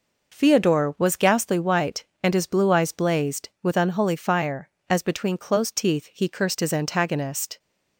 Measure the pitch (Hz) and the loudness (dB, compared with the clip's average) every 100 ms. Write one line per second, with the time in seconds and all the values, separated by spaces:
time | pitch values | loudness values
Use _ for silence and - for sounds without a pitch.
0 | _ _ _ - 285 277 180 156 147 - | _ _ _ 0 4 4 4 2 0 0
1 | 180 - 190 226 - 175 175 180 151 - | -2 2 2 2 0 -2 0 0 -2 -8
2 | - _ 185 185 175 185 196 175 165 - | -18 _ 0 0 0 0 4 4 2 -2
3 | 175 165 143 139 - _ 180 180 175 180 | 0 0 -2 -6 -12 _ -2 0 0 0
4 | 202 165 - 180 151 139 - _ _ 180 | -2 -2 -2 -2 -2 -6 -12 _ _ -2
5 | - - 196 180 - 202 226 - 196 151 | -2 -4 -4 -4 -2 -2 0 -2 0 -2
6 | - - 185 - 190 - 160 156 151 180 | -6 -4 -4 -2 -4 -2 -2 -2 -2 -2
7 | 175 151 139 151 - - _ _ _ | -2 -4 -4 -8 -10 -12 _ _ _